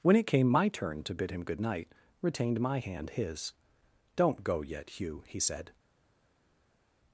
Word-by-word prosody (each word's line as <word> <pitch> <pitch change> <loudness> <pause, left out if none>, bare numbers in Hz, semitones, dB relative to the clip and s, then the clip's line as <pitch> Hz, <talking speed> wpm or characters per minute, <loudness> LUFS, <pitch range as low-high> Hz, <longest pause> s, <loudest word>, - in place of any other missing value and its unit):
When 180 +5 +9
it 225 -1 +5
came 135 -3 +6
my 125 +12 +6
turn 75 - -5
to 100 - -4
bid 95 +2 -3
him 90 -2 -6
good 100 - -5
night, 105 -7 -3 0.3
retained 120 -9 +1
my 130 +3 +1
hand 95 -8 -6
his. 80 -1 -4 0.6
"Don't - - +3
go - - 0
yet, 75 - -9
Hugh," 75 -2 -7
he - - -9
said. - - +1
115 Hz, 170 wpm, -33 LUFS, 85-135 Hz, 0.6 s, When